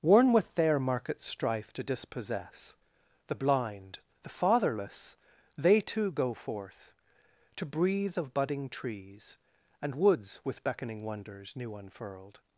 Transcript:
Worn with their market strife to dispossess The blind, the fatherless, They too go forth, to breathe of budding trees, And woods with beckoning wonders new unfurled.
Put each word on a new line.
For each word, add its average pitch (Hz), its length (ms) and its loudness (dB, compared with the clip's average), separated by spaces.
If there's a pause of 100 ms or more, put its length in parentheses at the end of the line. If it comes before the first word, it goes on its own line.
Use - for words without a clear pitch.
Worn 233 300 8
with - 220 2
their 160 240 4
market 131 420 -2
strife - 520 -4
to 131 100 -6
dispossess 113 880 -6 (540)
The - 80 -4
blind, 107 640 0 (240)
the - 60 -14
fatherless, 175 880 0 (420)
They 180 220 6
too 208 320 -2
go 131 220 0
forth, - 580 -10 (640)
to - 80 -6
breathe 190 520 0
of 143 160 -4
budding 139 360 -2
trees, 101 680 -10 (460)
And 147 120 -4
woods 147 500 4
with - 180 -4
beckoning 113 400 -4
wonders 101 540 -8
new 120 180 -8
unfurled. 98 640 -12 (180)